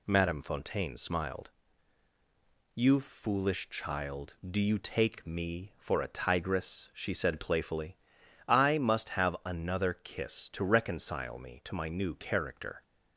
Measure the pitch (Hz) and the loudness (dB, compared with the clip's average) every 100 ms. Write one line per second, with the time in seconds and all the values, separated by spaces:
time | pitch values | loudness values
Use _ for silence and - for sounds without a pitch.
0 | - 98 92 78 - 73 - 104 82 - | 4 4 4 0 -4 -6 -4 -4 -4 -6
1 | - 85 73 50 - _ _ _ _ _ | -2 -2 -2 -8 -14 _ _ _ _ _
2 | _ _ _ _ _ _ _ - 127 139 | _ _ _ _ _ _ _ 4 6 6
3 | - - 110 101 95 92 - - - 73 | 2 -6 -2 2 2 0 -4 -6 -4 -4
4 | 71 71 71 - 92 98 104 104 - - | -4 -6 -10 -10 -4 2 4 2 0 2
5 | 113 - - 85 85 85 98 _ - 90 | 2 2 -6 -4 -2 -4 -8 _ 0 0
6 | 69 - - 90 92 95 - - - - | 0 -2 2 2 2 0 0 -6 -8 -8
7 | - 92 90 78 - 82 80 80 78 - | -4 0 0 0 0 0 0 -4 -4 -12
8 | _ _ - - - 120 139 151 120 110 | _ _ -20 -16 2 4 6 4 2 2
9 | - - 92 82 92 85 85 92 92 85 | 0 0 0 0 -6 -4 -2 0 0 -2
10 | - - 73 - - - 98 113 107 85 | -10 -8 -6 -6 -8 -4 4 4 4 -2
11 | - 71 62 60 64 62 - 90 80 85 | -2 -4 -6 -10 -12 -14 -8 -4 -4 -2
12 | 95 73 - 101 71 - - - _ _ | -2 -4 -2 -2 -2 -8 -12 -12 _ _
13 | _ | _